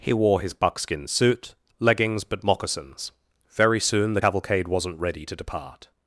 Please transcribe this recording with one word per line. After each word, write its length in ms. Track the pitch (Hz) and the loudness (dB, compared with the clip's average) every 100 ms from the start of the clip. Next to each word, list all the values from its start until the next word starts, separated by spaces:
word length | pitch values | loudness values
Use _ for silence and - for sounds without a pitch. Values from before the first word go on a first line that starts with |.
He 120 | - | 0
wore 280 | 117 107 95 | 2 4 4
his 140 | 92 | 0
buckskin 520 | - 90 - - 76 71 | 0 0 0 -8 -8 -4
suit, 460 | - 123 120 - _ _ _ | 2 2 2 -8 _ _ _
leggings, 440 | 117 113 110 107 | 2 2 0 -2
but 200 | - 98 | -6 -4
moccasins. 680 | 104 95 - - 69 - - _ _ _ _ | 0 0 0 -6 -10 -14 -16 _ _ _ _
Very 280 | - 110 113 | 2 2 4
soon 360 | - 104 107 | 0 0 0
the 60 | |
cavalcade 520 | 104 101 95 - 98 87 | 2 2 0 -2 -2 0
wasn't 320 | 90 87 80 | -2 -2 -4
ready 260 | 87 80 | -4 -4
to 120 | 76 | -12
depart. 540 | 80 - 85 69 - - _ | -10 -8 -8 -10 -20 -20 _